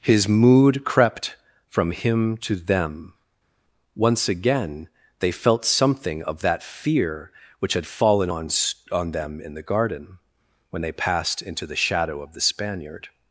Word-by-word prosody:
His 105 Hz, -5 st, +5 dB
mood 130 Hz, +5 st, +7 dB
crept 125 Hz, -5 st, +2 dB, 0.3 s
from 85 Hz, -, -1 dB
him 110 Hz, +3 st, 0 dB
to 110 Hz, -1 st, -3 dB
them; 85 Hz, -3 st, -3 dB, 0.8 s
once 115 Hz, +1 st, +2 dB
again 90 Hz, -, -2 dB, 0.3 s
they -, -, +1 dB
felt 115 Hz, +6 st, +1 dB
something 130 Hz, -, +1 dB
of 80 Hz, 0 st, -7 dB
that -, -, 0 dB
fear 80 Hz, -, -3 dB, 0.3 s
which -, -, -1 dB
had -, -, -3 dB
fallen 100 Hz, -5 st, +2 dB
on 80 Hz, -2 st, -6 dB, 0.4 s
on 85 Hz, -2 st, -2 dB
them 75 Hz, 0 st, -7 dB
in 75 Hz, -, -13 dB
the 75 Hz, -, -13 dB
garden 95 Hz, -5 st, -3 dB, 0.5 s
when 80 Hz, -, -7 dB
they 80 Hz, -, -4 dB
passed -, -, -1 dB
into -, -, -8 dB
the -, -, -11 dB
shadow 80 Hz, -3 st, 0 dB
of 70 Hz, +2 st, -16 dB
the -, -, -12 dB
Spaniard. 95 Hz, -7 st, -2 dB
95 Hz, 150 wpm, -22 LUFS, 80-115 Hz, 0.8 s, mood